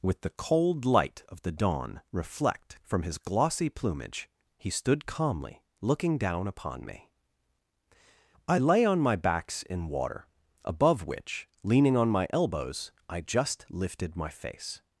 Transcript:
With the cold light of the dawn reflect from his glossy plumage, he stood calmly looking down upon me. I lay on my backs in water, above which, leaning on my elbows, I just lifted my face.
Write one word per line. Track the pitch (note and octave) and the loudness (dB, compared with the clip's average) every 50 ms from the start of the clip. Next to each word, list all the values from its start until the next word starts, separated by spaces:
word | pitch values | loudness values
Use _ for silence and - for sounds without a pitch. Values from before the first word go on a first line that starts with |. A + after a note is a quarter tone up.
With | - F#2 F2+ _ | 2 0 -2 _
the | - - | -4 -8
cold | _ - - - D#3+ E3 E3+ F3+ F3 D3 A#2 | _ -6 -2 0 2 2 4 2 0 0 2
light | B2+ B2+ G#2 D2 C2+ _ - - - | 4 4 4 4 2 _ -16 -20 -20
of | F#2+ - - | -20 -6 -6
the | F2+ | -6
dawn | D#2+ - A2 F#2+ D#2+ C#2 B1+ A1+ G1+ - _ _ | 0 2 2 2 2 2 -2 -6 -10 -12 _ _
reflect | - - - - - - D3 A#2+ - - _ _ - - _ | -4 -4 -4 -6 -4 0 0 0 0 -2 _ _ -20 -20 _
from | - - F#2 E2 | -2 -2 -2 -2
his | F2+ D#2+ | -2 -6
glossy | - _ - F#2+ G#2+ C#3 E3 - - F3 D3 | -8 _ -2 2 2 2 2 2 -2 -2 -4
plumage, | _ - - G#2+ D#2 - A#1 - - - - _ _ _ _ _ _ | _ -2 -2 -2 -2 -2 -6 -8 -10 -12 -12 _ _ _ _ _ _
he | _ - F#2+ | _ -6 -4
stood | - - - B2 C3+ D3 - | -4 -2 2 2 2 2 0
calmly | - - - D#3+ D3 G2+ D2+ C2+ G#1+ - - _ _ _ _ | -10 -4 -2 -2 -2 -2 -4 -6 -10 -14 -18 _ _ _ _
looking | - A2 D3 - - E3+ D#3+ | -2 0 0 0 2 0 0
down | C3 A2 F#2 E2+ F2 F#2+ | 0 0 0 0 -2 -4
upon | G2+ - - - C#2+ B1+ B1+ A#1 | -4 -8 -8 -10 -8 -8 -8 -10
me. | G1+ G1+ - - _ _ _ _ _ _ _ _ _ _ _ _ _ _ _ _ _ _ _ _ _ _ _ _ _ _ - _ | -12 -14 -16 -20 _ _ _ _ _ _ _ _ _ _ _ _ _ _ _ _ _ _ _ _ _ _ _ _ _ _ -10 _
I | - F3 | 0 2
lay | - B2+ D#3 F3+ A3+ A#3+ | 4 6 6 6 6 6
on | G#3+ F#3+ F3 | 4 4 4
my | D3 B2+ A2 | 4 2 2
backs | F2 - F#2 E2 E2+ - - - - - | 2 2 2 2 2 -2 -6 -12 -12 -8
in | - F2+ F2 E2+ | -6 -6 -4 -4
water, | D#2+ C#2+ C2+ B1+ C2 - - - _ _ _ _ _ _ _ - | -2 -2 -2 -2 -4 -6 -10 -14 _ _ _ _ _ _ _ -8
above | - E2 D#2 C#3+ D#3+ E3+ G#2+ E2 | -8 0 4 4 4 4 2 -2
which, | D2+ C2 - - - - - - _ _ _ - | -8 -8 -8 -8 -10 -12 -12 -12 _ _ _ 0
leaning | G2 A2+ C3+ C#3+ C#3 C3 | 4 6 6 6 6 6
on | A#2+ A#2 A#2 | 4 4 4
my | G#2+ F#2+ F#2 - | 4 2 0 0
elbows, | - D#3+ F3+ A2 - D2 C2 C2 - - - - _ _ _ - | 0 0 0 0 -2 -4 -4 -6 -6 -8 -10 -12 _ _ _ -10
I | E2+ F2 | -8 -8
just | D#2 - - A#2+ C#3+ - - _ - - | -6 0 0 0 0 0 -6 _ -10 -10
lifted | D#2+ F2 F#2+ F2+ - - F#2 E2 D#2+ | -4 -4 -4 -4 -2 -6 -6 -6 -4
my | F2 D#2 D2+ | -4 -6 -6
face. | - - - - - - - - - - _ _ _ _ | -6 -10 -10 -10 -10 -10 -12 -14 -14 -14 _ _ _ _